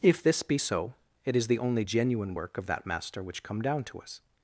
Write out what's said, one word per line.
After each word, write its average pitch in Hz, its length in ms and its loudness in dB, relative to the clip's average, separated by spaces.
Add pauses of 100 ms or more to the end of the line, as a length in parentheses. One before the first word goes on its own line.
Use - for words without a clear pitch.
If 180 220 6
this - 180 4
be - 160 0
so, 110 400 -2 (300)
it 127 100 0
is 117 120 2
the 117 120 4
only 120 240 0
genuine 107 540 0
work 85 240 -6
of 95 100 -6
that 87 180 -4
master 87 380 -6
which 90 220 -10
come 107 180 -4
down 139 220 -2
to - 160 -12
us. - 200 -18 (220)